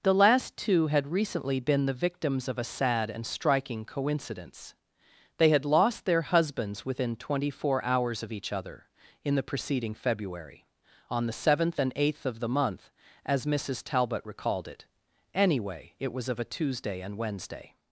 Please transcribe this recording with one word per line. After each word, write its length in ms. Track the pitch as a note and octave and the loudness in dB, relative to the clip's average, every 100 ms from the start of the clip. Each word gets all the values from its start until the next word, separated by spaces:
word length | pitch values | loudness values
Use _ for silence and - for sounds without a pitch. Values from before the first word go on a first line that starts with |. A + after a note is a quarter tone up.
The 120 | F#3+ | 4
last 420 | F#3+ G3+ B3+ - - | 6 6 6 0 -6
two 300 | - F3+ D#3+ | 2 4 4
had 240 | D3+ C#3 | 2 2
recently 480 | F3+ G#3+ D#3 C3+ C3+ | -2 -2 -2 0 0
been 260 | B2 C#3 | 2 2
the 160 | C3+ B2+ | 2 0
victims 460 | F3 _ D3 C3+ B2+ | -2 _ -2 0 -2
of 100 | A#2+ | -4
a 60 | |
sad 480 | A#2 - C3 A#2 G#2+ | -6 0 0 2 -2
and 120 | A2+ | -4
striking 640 | A#2 - D#3 C3+ - A2+ | -8 -2 2 2 0 -8
coincidence. 880 | A2 - C#3 D3 - F#2+ E2+ - - _ _ _ _ _ _ - | -6 -4 -2 -2 -4 -10 -10 -16 -20 _ _ _ _ _ _ 2
They 120 | D#3+ | 4
had 140 | D3+ | 6
lost 420 | C#3+ D3+ A3 A3+ | 4 4 4 2
their 180 | - E3 | 0 0
husbands 600 | D3 F3 D#3 C3 G#2 G#2 | 4 2 2 -2 -4 -4
within 320 | C3 B2+ B2 | -4 -2 -2
twenty 360 | A2+ - C#3 C#3+ | -2 -4 -2 -2
four 340 | - D3 C3+ | -2 0 0
hours 380 | A#2+ B2+ B2 A2+ | 2 0 0 -4
of 80 | G#2+ | -6
each 200 | G#2+ - | -8 -4
other, 380 | G2+ F#2 C#2 _ _ - _ | -6 -6 -14 _ _ -20 _
in 120 | C#3+ | 0
the 80 | C#3 | 0
preceding 500 | - C3+ - C3+ A2 | 0 -6 -2 -2 -2
February, 720 | G#2+ B2+ G#2+ G2+ F2 D2+ E2+ _ _ _ _ _ | -2 -2 -2 -4 -8 -12 -18 _ _ _ _ _
on 180 | A#2+ A#2 | -2 -2
the 80 | |
seventh 460 | - - D3 E3 - | 0 2 4 2 0
and 120 | C3 C#3+ | -2 0
eighth 320 | D3 D3 C3+ | 0 0 -6
of 120 | A2+ | -4
the 100 | A#2 | -2
month 420 | C3+ B2+ F#2 - _ - _ - | 0 0 -2 -14 _ -20 _ -2
as 220 | C#3 D3 | -2 0
Missus 340 | D3 - B2+ | -2 -2 -6
Talbot 420 | - C3 A#2+ A2+ | -2 0 0 -2
recalled 440 | G#2+ G2+ A#2 G2 E2+ | -6 -4 -2 -2 -6
it, 180 | C#2+ - _ _ _ _ | -14 -20 _ _ _ _
anyway 640 | F3+ G3 C#3 G2+ E2 - _ | 0 2 2 -2 -8 -12 _
it 160 | C3 | -6
was 160 | B2 A#2+ | -4 -4
of 100 | A2+ | -4
a 60 | A#2 | -6
Tuesday 560 | - D3 B2 A2 F#2 | -4 -4 -2 -6 -6
and 160 | F#2+ G#2 | -8 -6
Wednesday. 560 | A2+ G2+ - B1+ - _ _ | -4 -6 -8 -14 -14 _ _